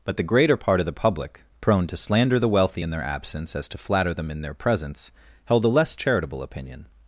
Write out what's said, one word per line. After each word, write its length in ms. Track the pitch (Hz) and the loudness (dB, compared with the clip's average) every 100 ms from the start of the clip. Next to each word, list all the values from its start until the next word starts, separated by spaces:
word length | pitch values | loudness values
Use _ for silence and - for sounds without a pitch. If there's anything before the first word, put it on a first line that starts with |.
But 140 | - 98 | -4 -4
the 60 | |
greater 340 | 82 120 151 131 | 2 4 4 2
part 220 | - 92 | 2 2
of 60 | |
the 80 | 85 | 0
public, 480 | - 113 80 65 - _ _ | 0 0 0 -8 -12 _ _
prone 260 | - 101 87 | 2 2 2
to 100 | 87 | -2
slander 420 | - 107 127 123 | 0 2 4 2
the 80 | 117 | 4
wealthy 360 | 101 92 - | 4 2 0
in 100 | 82 | -4
their 120 | 80 | -4
absence 540 | 65 71 - 78 82 78 | -4 -6 -6 -6 -6 -6
as 120 | - | -6
to 100 | - | -8
flatter 360 | - 98 87 | 0 2 2
them 160 | 85 80 | -2 -6
in 120 | 76 | -6
their 120 | 76 | -8
presence, 560 | 71 123 107 73 73 - _ - - - | -4 0 0 -2 -10 -14 _ -20 -20 0
held 180 | 117 | 2
a 100 | 113 | 4
less 220 | 127 156 - | 2 0 -2
charitable 460 | 139 110 76 67 | 0 0 -2 -8
opinion. 460 | 65 69 65 65 78 _ | -10 -12 -12 -16 -20 _